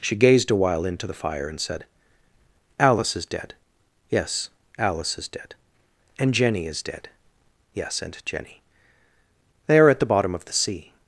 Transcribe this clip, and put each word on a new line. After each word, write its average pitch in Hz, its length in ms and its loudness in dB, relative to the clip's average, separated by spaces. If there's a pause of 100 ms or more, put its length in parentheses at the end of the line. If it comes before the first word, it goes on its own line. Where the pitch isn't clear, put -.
She - 140 -4
gazed 123 340 6
a 113 60 2
while 90 280 0
into 90 240 -6
the 92 80 -8
fire 76 360 -6
and 78 120 -12
said: - 240 -8 (920)
"Alice 120 380 4
is 85 100 -8
dead." - 280 -10 (540)
"Yes, - 400 -4 (300)
Alice 90 400 -4
is - 80 -12
dead." - 300 -16 (640)
"And 135 140 2
Jenny 107 340 0
is 76 160 -8
dead." - 260 -12 (640)
"Yes, - 260 -6
and 85 240 -10
Jenny. - 380 -10 (1040)
They 156 120 6
are 156 120 10
at 131 80 2
the 110 140 2
bottom 98 240 2
of - 80 -10
the - 80 -14
sea." - 420 -6 (120)